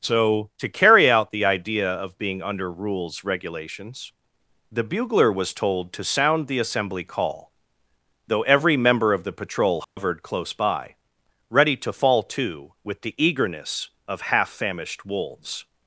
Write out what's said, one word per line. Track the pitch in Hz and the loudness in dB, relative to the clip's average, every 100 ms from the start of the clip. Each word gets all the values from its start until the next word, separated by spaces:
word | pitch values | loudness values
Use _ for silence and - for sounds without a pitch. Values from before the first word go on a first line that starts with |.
So, | - 117 110 107 104 _ | 2 2 4 2 -2 _
to | 123 | -10
carry | - 190 220 143 | 4 8 8 8
out | 113 107 | 6 2
the | 107 | 0
idea | 98 95 92 107 95 | 2 2 -2 -2 0
of | 90 95 90 | -2 -6 _
being | 101 95 | -6 -4
under | 92 98 92 | -6 -6 -6
rules | 85 104 95 85 - | -6 -4 -4 -6 -6
regulations, | 98 92 87 82 80 - 104 131 - _ _ _ _ _ _ | -4 -4 -6 -10 -12 -14 -14 -14 -18 _ _ _ _ _ _
the | 113 | -6
bugler | 113 185 240 214 127 | -4 -4 0 4 4
was | 95 92 | 4 -4
told | - 104 92 90 | -2 -2 -2 -6
to | - | -10
sound | 95 - 147 160 139 | -4 0 2 2 -2
the | 131 | -4
assembly | 113 117 104 95 | -2 -4 -4 -6
call, | 87 - 85 - - _ _ _ _ _ _ _ - | -6 -4 -4 -4 -16 _ _ _ _ _ _ _ -2
though | 110 | 0
every | 110 143 165 143 | 4 4 4 4
member | 120 120 110 | 4 4 2
of | 98 | 2
the | 95 | -2
patrol | 87 104 - 104 82 | -8 -8 0 0 0
hovered | - - 95 82 | -6 -6 -6 -6
close | - 95 82 | -6 -6 -6
by, | - 107 80 65 _ _ _ _ _ _ | -4 -2 -2 -8 _ _ _ _ _ _
ready | 120 151 127 | 2 2 0
to | 117 | -6
fall | - 135 123 | 0 2 2
to | 104 - 117 76 69 _ | 0 -6 -4 -6 -16 _
with | 104 98 | -10 -8
the | 113 - | -10 -2
eagerness | 160 135 104 78 - - - _ - | -2 0 -4 -4 -10 -10 -12 _ -10
of | 95 | -10
half | - 120 98 | -2 0 0
famished | - 107 87 80 - | -4 -6 -6 -10 -12
wolves. | 98 98 76 67 - - - _ | -6 -6 -6 -10 -14 -14 -14 _